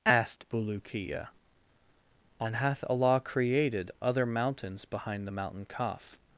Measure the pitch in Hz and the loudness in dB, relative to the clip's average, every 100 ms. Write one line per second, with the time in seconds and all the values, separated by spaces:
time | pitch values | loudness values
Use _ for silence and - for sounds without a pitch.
0 | 135 123 110 - - 117 107 104 - 110 | 8 6 6 -6 -4 -4 -2 -4 -4 -6
1 | 92 71 - _ _ _ _ _ _ _ | -4 -6 -8 _ _ _ _ _ _ _
2 | _ _ _ _ 113 113 139 139 - 127 | _ _ _ _ -4 0 0 -2 -2 2
3 | 127 131 - 139 123 135 151 107 90 - | 4 4 2 0 2 2 2 0 -4 -2
4 | 123 123 120 117 123 135 98 98 - 104 | 0 2 2 2 0 -2 -8 -8 -8 -8
5 | - 104 98 98 98 98 98 - 120 - | -4 -6 -4 -4 -6 -8 -12 -4 -4 -4
6 | - - _ | -14 -20 _